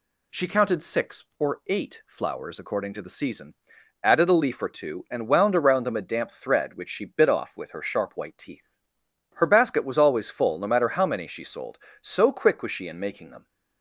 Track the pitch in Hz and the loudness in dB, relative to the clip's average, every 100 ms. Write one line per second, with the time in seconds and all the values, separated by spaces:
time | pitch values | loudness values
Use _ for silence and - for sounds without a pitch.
0 | _ _ _ - 185 208 196 175 - 165 | _ _ _ -8 -2 2 2 0 0 -2
1 | - - - _ 143 - - 98 - - | -2 -10 -14 _ -4 -4 -4 -4 -4 -12
2 | _ - 82 65 73 90 90 101 98 104 | _ -6 -6 -4 -10 -12 -6 -6 -6 -10
3 | 92 - 139 104 76 _ _ - _ _ | -10 -6 -6 -6 -14 _ _ -20 _ _
4 | 104 123 170 175 143 - 98 - 80 - | 4 4 6 4 2 -2 -6 -6 -8 -10
5 | - 123 113 151 208 180 143 131 120 113 | -10 -10 0 2 4 4 4 2 0 -4
6 | 92 113 117 - 131 120 67 - 87 - | -2 -4 -4 -8 0 0 0 -10 -10 -10
7 | 98 - 151 95 - - 76 80 - 117 | -8 2 4 4 -2 -12 -12 -10 -4 -2
8 | 95 - 78 - - 76 _ _ _ _ | -2 -6 -10 -12 -18 -18 _ _ _ _
9 | _ _ _ - 160 208 240 139 123 131 | _ _ _ 0 4 6 4 -2 0 4
10 | 147 120 101 - 117 80 101 120 117 170 | 4 4 -4 0 0 0 0 0 0 0
11 | 185 104 80 - 73 78 60 - - - | -2 -2 -6 -10 -10 -10 -10 -14 -20 -12
12 | - - 240 269 214 - 110 - 90 85 | -6 2 2 4 2 2 -6 -8 -8 -6
13 | 101 - 80 62 _ _ _ _ | -8 -8 -20 -20 _ _ _ _